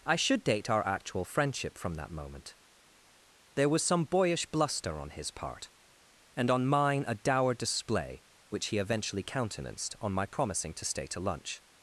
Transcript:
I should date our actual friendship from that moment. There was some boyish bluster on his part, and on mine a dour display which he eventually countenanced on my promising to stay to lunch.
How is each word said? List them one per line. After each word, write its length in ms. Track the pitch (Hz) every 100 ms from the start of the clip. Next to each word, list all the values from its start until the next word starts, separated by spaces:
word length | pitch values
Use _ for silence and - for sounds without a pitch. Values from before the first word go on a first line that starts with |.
I 120 | 143
should 280 | 165 - 269
date 260 | - 107 101
our 160 | 110
actual 400 | 98 95 - 95
friendship 520 | 90 - 143 127 - -
from 160 | 92
that 160 | 80 73
moment. 460 | 80 69 69 - - - - - - - - - _ -
There 160 | - 143
was 140 | 160
some 220 | - 175
boyish 420 | 156 185 180 165 -
bluster 520 | 156 147 - 87 78
on 120 | 71
his 180 | - 73
part, 400 | - 67 58 - - - - - - - -
and 120 | 123
on 180 | 127 127
mine 360 | 143 143 139 127
a 80 |
dour 380 | 117 - 131 131
display 720 | 120 117 - - 104 67 65 - - -
which 200 | - -
he 120 | 107
eventually 420 | 95 113 - 98
countenanced 720 | - 135 113 - 64 52 - -
on 100 | 107
my 140 | 95
promising 480 | 98 - 123 92 80
to 120 | -
stay 200 | - -
to 140 | 69 -
lunch. 420 | 95 110 - - - -